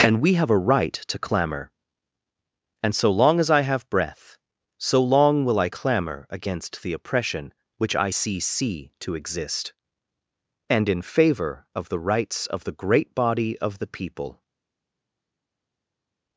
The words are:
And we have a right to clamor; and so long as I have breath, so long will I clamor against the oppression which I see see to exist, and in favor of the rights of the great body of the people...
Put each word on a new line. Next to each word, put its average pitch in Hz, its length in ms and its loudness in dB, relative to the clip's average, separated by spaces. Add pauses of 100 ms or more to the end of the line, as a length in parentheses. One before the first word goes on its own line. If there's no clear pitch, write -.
And 113 160 4
we 170 140 4
have 170 160 2
a 107 80 4
right 98 360 2
to - 260 -10
clamor; 78 520 -2 (1080)
and 107 140 0
so 107 160 2
long 135 280 4
as 160 120 2
I 147 100 4
have 135 300 -4
breath, - 480 -4 (400)
so - 240 2
long 143 420 4
will 113 140 2
I 90 100 2
clamor 87 640 -2
against 90 520 -6
the 87 100 -4
oppression 80 600 -4 (260)
which 110 180 -2
I 95 140 0
see 95 300 -4
see 85 640 -6
to 90 140 -6
exist, 80 580 -8 (960)
and 107 220 2
in 87 100 0
favor 95 760 0
of 87 140 -8
the 92 100 -4
rights 101 500 -4
of - 160 -8
the 92 120 -8
great 107 380 0
body 117 460 0
of 98 180 -4
the 107 100 -8
people... 73 540 -10 (1900)